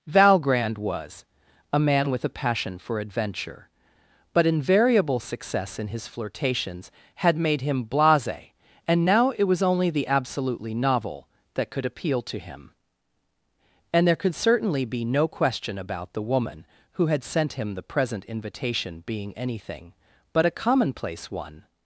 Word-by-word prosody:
Valgrand 150 Hz, -, +6 dB
was 105 Hz, 0 st, -6 dB, 0.5 s
a 145 Hz, -, +3 dB
man 140 Hz, -2 st, +3 dB
with 125 Hz, -2 st, -2 dB
a -, -, 0 dB
passion 115 Hz, -8 st, -3 dB
for 110 Hz, +4 st, -5 dB
adventure. 105 Hz, -2 st, -6 dB, 0.6 s
But 170 Hz, -1 st, +5 dB
invariable 180 Hz, -, +4 dB
success 95 Hz, -3 st, -6 dB
in 105 Hz, -1 st, -5 dB
his 115 Hz, +2 st, -7 dB
flirtations 110 Hz, -5 st, -4 dB, 0.2 s
had 170 Hz, -4 st, +3 dB
made 155 Hz, -4 st, +1 dB
him 135 Hz, -3 st, -1 dB
blasé, 150 Hz, +3 st, +3 dB, 0.4 s
and 170 Hz, 0 st, +4 dB
now 230 Hz, +8 st, +5 dB
it 205 Hz, -, 0 dB
was 185 Hz, -1 st, +2 dB
only 180 Hz, -1 st, +3 dB
the 150 Hz, -4 st, -1 dB
absolutely 130 Hz, -4 st, -2 dB
novel 120 Hz, -3 st, -1 dB, 0.2 s
that -, -, -2 dB
could 135 Hz, -, -5 dB
appeal 130 Hz, 0 st, -2 dB
to -, -, -7 dB
him. -, -, -16 dB, 1.2 s
And 170 Hz, +1 st, +5 dB
there 170 Hz, -, +6 dB
could 185 Hz, -1 st, -1 dB
certainly 215 Hz, -, +2 dB
be 120 Hz, 0 st, -4 dB
no 140 Hz, +6 st, +2 dB
question 115 Hz, -8 st, -2 dB
about 95 Hz, -2 st, -8 dB
the 110 Hz, -, -4 dB
woman 115 Hz, -8 st, -2 dB, 0.3 s
who 175 Hz, -3 st, +1 dB
had 150 Hz, -4 st, 0 dB
sent 155 Hz, +2 st, -1 dB
him 105 Hz, -2 st, -5 dB
the 95 Hz, -, -9 dB
present 125 Hz, -8 st, -2 dB
invitation 110 Hz, -5 st, -5 dB
being 100 Hz, -3 st, -7 dB
anything 110 Hz, -8 st, -8 dB, 0.4 s
but 160 Hz, +1 st, +4 dB
a 175 Hz, -, +4 dB
commonplace 230 Hz, -, 0 dB
one! 75 Hz, +2 st, -10 dB
130 Hz, 150 wpm, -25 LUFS, 110-165 Hz, 1.2 s, Valgrand